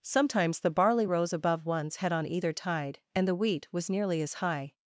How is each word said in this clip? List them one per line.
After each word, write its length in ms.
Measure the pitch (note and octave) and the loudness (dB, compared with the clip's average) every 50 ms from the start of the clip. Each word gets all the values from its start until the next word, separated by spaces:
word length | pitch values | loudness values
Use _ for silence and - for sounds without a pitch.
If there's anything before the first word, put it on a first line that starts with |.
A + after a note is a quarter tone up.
| _ | _
Sometimes 560 | - - C4+ C#4+ C#4 - G#3+ E3+ E3 E3 - | 0 2 2 2 4 2 2 2 2 0 0
the 120 | - F3 | -2 0
barley 340 | D#3 F#3 F#3 G#3+ A#3+ A#3 A3 | 2 4 4 4 4 4 2
rose 300 | F#3 F3+ E3+ F3 E3+ F3+ | 2 2 0 2 0 -2
above 320 | D#3+ D#3 F3 E3 E3 D#3 | 0 2 0 0 0 -2
one's 320 | E3 E3 D#3+ D3+ D#3 - | -2 -2 -2 -2 -6 -6
head 160 | - F#3+ F3 E3+ | -2 -2 0 0
on 120 | D#3+ D#3 | 0 -2
either 280 | - - F3+ E3+ E3 D#3 | -2 -2 -2 -2 -2 -4
tide, 460 | - - F#3 E3+ D#3 C#3+ C#3 - _ _ _ _ | -2 -4 -4 -4 -2 -4 -6 -8 _ _ _ _
and 120 | F#3+ F#3+ | 0 2
the 60 | F#3 F3+ | 2 2
wheat 340 | F3 A3 A3+ F#3 C#3+ - _ | 0 0 0 0 -2 -6 _
was 180 | - F3 E3+ - | -6 -6 -2 -2
nearly 320 | F#3+ G3 G#3 F#3+ E3+ D#3+ | -2 -2 0 0 0 0
as 120 | D#3 C#3+ - | -2 -4 -4
high. 400 | - F#3+ F3 D#3+ C#3+ C3+ B2+ _ _ _ _ _ | -4 -2 -2 -2 -4 -6 -10 _ _ _ _ _